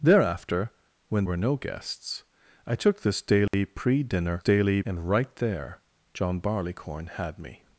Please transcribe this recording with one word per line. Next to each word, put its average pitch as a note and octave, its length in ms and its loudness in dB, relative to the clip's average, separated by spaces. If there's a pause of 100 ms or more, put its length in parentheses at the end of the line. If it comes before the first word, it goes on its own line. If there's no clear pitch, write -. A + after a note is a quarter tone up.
Thereafter, A2 680 4 (360)
when G#2 160 2
were F2+ 140 0
no B2 180 0
guests, - 680 -10 (400)
I A#2+ 100 -2
took - 280 0
this G2+ 180 0
daily G2+ 420 2
pre C3+ 400 0
dinner F2 360 -2
daily. G2+ 460 4
And F2 240 -6
right A#2 280 0
there F#2+ 440 -6 (320)
John F2+ 260 -2
Barleycorn F2 680 -6
had E2+ 300 -8
me. C#2 280 -16 (140)